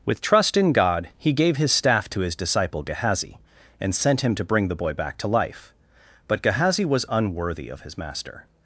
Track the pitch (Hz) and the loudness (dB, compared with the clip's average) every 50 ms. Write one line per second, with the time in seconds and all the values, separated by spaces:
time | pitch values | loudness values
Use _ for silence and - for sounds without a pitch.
0 | _ - 113 - - - 208 220 202 - - 202 196 175 139 113 92 90 87 85 | _ -2 -4 -2 2 4 4 6 6 4 2 2 4 4 4 4 4 4 2 0
1 | 85 - _ _ - 156 143 135 156 175 151 131 156 131 - - - 131 117 107 | -4 -8 _ _ -2 0 2 2 2 2 2 0 0 0 0 2 4 4 2 2
2 | - - - 101 92 87 82 - 90 85 - 107 95 85 - 76 73 80 76 - | 0 -4 -4 -4 -2 -4 -4 -4 -4 -2 0 0 0 0 -4 -8 -6 -6 -6 -2
3 | - 113 98 - - - - - - _ _ _ - _ _ _ 98 98 95 - | 0 0 0 -2 -4 -10 -14 -20 -20 _ _ _ -20 _ _ _ -4 -4 -2 0
4 | - 143 139 127 131 120 104 92 95 - 110 110 101 90 90 80 87 80 73 80 | 0 0 0 2 0 0 0 -2 -2 0 2 2 2 0 -2 -2 -4 -4 -2 -4
5 | 78 71 - - - 104 107 117 87 - - - - - _ _ _ _ _ _ | -6 -6 -8 -8 -4 0 0 0 0 -2 -6 -16 -20 -20 _ _ _ _ _ _
6 | _ _ _ _ _ - 107 104 - 110 98 139 170 190 180 - 202 151 139 127 | _ _ _ _ _ -4 -4 0 2 0 2 2 2 0 2 0 0 2 2 0
7 | - - 117 110 110 101 87 85 85 87 82 78 67 58 67 - - - - - | 0 0 0 0 0 0 -2 -2 -4 -4 -4 -6 -8 -12 -12 -14 -14 -14 -10 -10
8 | 82 73 69 - - 65 - - - _ _ _ _ | -10 -8 -10 -10 -12 -12 -16 -18 -20 _ _ _ _